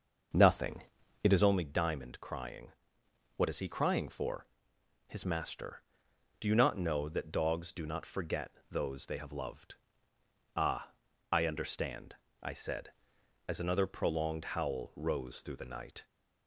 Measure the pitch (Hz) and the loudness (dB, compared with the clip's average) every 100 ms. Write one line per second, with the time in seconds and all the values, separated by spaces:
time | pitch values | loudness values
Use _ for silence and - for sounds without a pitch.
0 | _ _ _ 87 98 - - - - _ | _ _ _ 8 8 8 -4 -6 -16 _
1 | _ _ 101 92 101 95 76 80 82 76 | _ _ 6 8 8 4 0 0 0 -2
2 | 64 - - 69 62 53 60 _ _ _ | -6 -12 -8 -6 -6 -10 -14 _ _ _
3 | _ _ _ - 92 - 90 - 156 185 | _ _ _ -2 0 0 -4 0 0 0
4 | 76 - 67 50 - _ _ _ _ _ | -2 -2 -2 -2 -10 _ _ _ _ _
5 | _ 104 92 82 82 - 52 - _ _ | _ -6 -2 -2 -4 -8 -10 -10 _ _
6 | _ _ _ _ 104 110 139 98 85 76 | _ _ _ _ 2 4 4 4 0 0
7 | 76 82 80 82 80 82 82 - 78 80 | 0 -2 -2 0 2 0 -4 -6 -4 -6
8 | - - 82 80 - _ _ 82 71 67 | -4 -6 -2 -4 -4 _ _ -2 -2 -4
9 | - 73 76 71 64 - - - _ _ | -6 -6 -6 -6 -6 -10 -18 -20 _ _
10 | _ _ _ _ _ - 76 64 - _ | _ _ _ _ _ 2 2 2 -6 _
11 | _ _ _ 82 82 78 76 - 73 57 | _ _ _ 2 2 -2 -6 -4 -6 -6
12 | 52 - _ _ - - - 57 - _ | -14 -20 _ _ -8 -6 -6 -6 -8 _
13 | _ _ _ _ - - 87 92 95 - | _ _ _ _ -6 -2 0 2 0 0
14 | 90 80 80 80 80 87 76 65 60 - | 0 2 0 -2 -4 -2 -2 -2 -6 -4
15 | 80 76 64 - - 67 65 60 57 - | 0 0 -4 -10 -8 -8 -8 -8 -8 -10
16 | - _ _ _ | -12 _ _ _